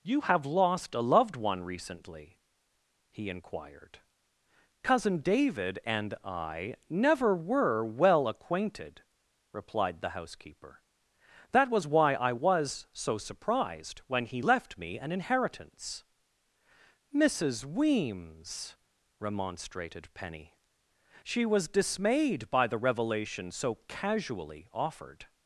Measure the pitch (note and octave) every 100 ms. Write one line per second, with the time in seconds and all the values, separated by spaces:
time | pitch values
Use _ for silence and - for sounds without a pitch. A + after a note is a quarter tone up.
0 | E3+ C#4+ - F3+ C#3 E3+ F3+ F3+ - A#2+
1 | A#2+ F3+ A#3 C#3 G#2+ F#2 F2 F2 - F2
2 | F#2+ D#2+ D2+ _ _ _ _ _ _ _
3 | _ - G2+ F2+ - E2+ C#2+ C#2+ - -
4 | _ _ _ _ _ _ _ _ - B3+
5 | G#3+ F3 C#3 A3+ C#4+ C3 F#2 F#2+ A#2 A2
6 | G#2+ G#2 G2 F2+ D#2+ D#2+ F#2+ - _ E3
7 | C4+ D#4 A#3+ F#3 E3 C4+ G3 A2 A2+ A2+
8 | F#3 E3 B2 - - F3 G#3+ - D2+ -
9 | _ _ _ _ _ G#2 - A2+ F#2 D#2+
10 | F2+ F2+ E2 - D2+ D#2 D2 - _ _
11 | _ _ _ - - A#3+ C4+ A3 D3+ D#3
12 | D3 C#3 B2 A#2+ E3 F3+ C#3+ - - -
13 | - A2 - G#2 - B3 C3 D#2+ D#2+ -
14 | _ B2+ A#2+ B2+ D3+ B3+ - - E2+ G2
15 | D3 F#3 - C4 A#3+ - - _ - -
16 | _ _ _ _ _ _ _ _ - _
17 | _ C#4+ D4+ - D3+ A2+ C3+ F#3+ D#4 C4
18 | C3+ F#2 E2 D#2+ - - - - _ _
19 | _ _ G#2 G#2 F#2+ F2 - F#2 E2+ F2
20 | - - F#2 D#2+ D#2 _ _ _ _ _
21 | _ - - A#3 A#3 G#3 D#3+ G3 F#3 -
22 | G3+ C#4 D4+ D#3+ G#2+ C3 A#2+ A2 B2+ A#2
23 | A2+ A2 G#2+ - F2+ - C3 A2 - -
24 | G3+ A3 D#3+ G#2 D2+ D2+ E2 G#2+ D#3 -
25 | C2 C#2+ - _